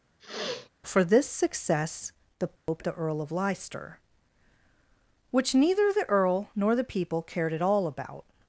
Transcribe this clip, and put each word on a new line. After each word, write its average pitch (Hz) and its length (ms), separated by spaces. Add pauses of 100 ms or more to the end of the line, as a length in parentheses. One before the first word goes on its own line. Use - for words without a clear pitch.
(840)
For - 180
this 214 240
success, - 840 (260)
the 175 80
Pope - 360
the 175 100
Earl 156 280
of 151 100
Leicester: 180 680 (1300)
which 254 240
neither 381 380
the 392 160
Earl 190 460
nor 214 220
the 254 80
people 170 380
cared 160 320
at 160 80
all 190 260
about. 139 380 (220)